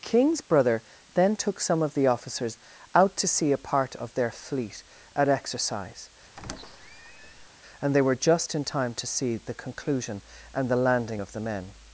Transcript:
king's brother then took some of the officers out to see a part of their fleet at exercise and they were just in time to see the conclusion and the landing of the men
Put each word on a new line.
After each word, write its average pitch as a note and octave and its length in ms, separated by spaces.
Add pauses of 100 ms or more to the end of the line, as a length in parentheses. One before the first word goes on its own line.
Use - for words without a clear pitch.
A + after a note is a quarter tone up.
king's C#4+ 400
brother B2 420 (300)
then F#3+ 220
took - 240
some D#3+ 220
of D3+ 120
the C3+ 140
officers A#2+ 500 (360)
out F#3+ 240
to G3 100
see D3+ 240
a C3+ 60
part - 380
of - 180
their A#2+ 180
fleet - 520 (320)
at C#3+ 140
exercise - 800 (1700)
and C#3+ 140
they C#3+ 60
were C3 140
just E3 380
in D3+ 100
time B2+ 320
to - 120
see A#2+ 300
the - 160
conclusion B2 680 (320)
and C3+ 160
the B2 60
landing A#2+ 460
of G2 140
the A2 80
men G2+ 340 (180)